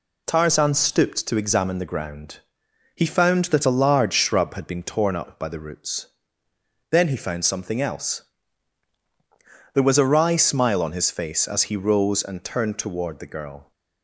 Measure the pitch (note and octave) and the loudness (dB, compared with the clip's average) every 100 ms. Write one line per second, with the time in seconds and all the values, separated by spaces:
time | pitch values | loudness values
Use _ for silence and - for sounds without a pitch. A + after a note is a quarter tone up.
0 | _ _ - D#3+ E3+ D#3+ D3 C#3+ - - | _ _ -2 2 2 4 2 2 0 2
1 | D3 - - A2 G#2 G#2 F#2+ F#2 F2 E2+ | 2 -2 -2 -2 0 0 0 -4 -4 -6
2 | D2+ D2 D2+ - _ _ _ _ _ - | -6 -10 -16 -20 _ _ _ _ _ -4
3 | D#3+ - F3 F3+ F3 C#3+ C#3 B2+ C#3 C#3+ | 0 2 2 2 2 2 2 2 4 4
4 | G#2+ - - G2+ F2 - E2+ F2 - - | 2 0 2 2 0 -4 -8 -8 -4 0
5 | G#2 F2 - - D#2+ D#2 D2+ C#2 - - | 0 0 -6 -10 -8 -8 -10 -12 -10 -10
6 | - _ _ _ _ _ _ _ _ E3 | -10 _ _ _ _ _ _ _ _ 2
7 | F3 B2+ - F2 - F#2+ - A2+ C3+ C#2+ | 2 -2 -4 -4 -2 -4 -4 -4 -4 -4
8 | - - _ _ _ _ _ _ _ _ | -8 -8 _ _ _ _ _ _ _ _
9 | _ _ _ _ _ - - C#3 C3 C3+ | _ _ _ _ _ -20 -2 2 4 4
10 | C3 D3+ E3+ E3+ - C3+ B2 G2 D#2+ F2 | 4 4 4 2 2 2 2 2 0 -2
11 | - - D#2+ D#2 - G2+ - G#2 G2 G#2 | -4 -4 -4 -4 -2 -2 -2 -2 2 4
12 | G2+ G2+ - F#2 - B2+ A2 G#2 G#2+ F2 | 4 0 -4 -10 -6 -2 -2 -4 -6 -4
13 | E2+ D2 D2 D#2 D2 C#2+ - _ _ _ | -6 -8 -10 -10 -10 -14 -20 _ _ _